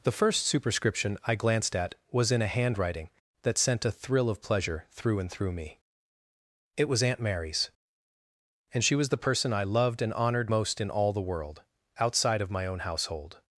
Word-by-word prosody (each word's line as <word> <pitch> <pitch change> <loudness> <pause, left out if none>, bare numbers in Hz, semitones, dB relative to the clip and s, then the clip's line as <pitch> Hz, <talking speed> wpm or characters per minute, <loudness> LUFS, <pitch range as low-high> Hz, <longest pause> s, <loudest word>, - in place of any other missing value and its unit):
The - - +2
first 215 0 +3
superscription 115 -6 +1
I 115 - +3
glanced 110 0 +1
at 90 -1 -2 0.2
was 120 -2 +3
in 120 -2 +3
a 110 0 -1
handwriting 95 -10 -1 0.3
that - - +1
sent 125 -3 +3
a 120 - +2
thrill 125 +2 0
of 100 - -7
pleasure 85 -6 -2
through 110 -4 -1
and 90 -2 -5
through 95 +1 -4
me. 80 -3 -10 1.0
It 145 0 +2
was 130 -2 +3
Aunt 125 0 +2
Mary's; 85 -9 -1 1.0
and 120 - 0
she 125 - +6
was 145 -1 +1
the - - -1
person 130 -1 +2
I 100 -1 0
loved 120 +4 +1
and 115 -1 -1
honored 120 0 +1
most 110 -1 +1
in 100 -2 -3
all 105 0 +1
the 105 - -3
world, 80 -5 -7 0.4
outside 115 -2 +3
of 100 - -4
my 95 -1 -3
own 95 -1 -5
household. - - -4
110 Hz, 190 wpm, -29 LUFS, 95-120 Hz, 1.0 s, she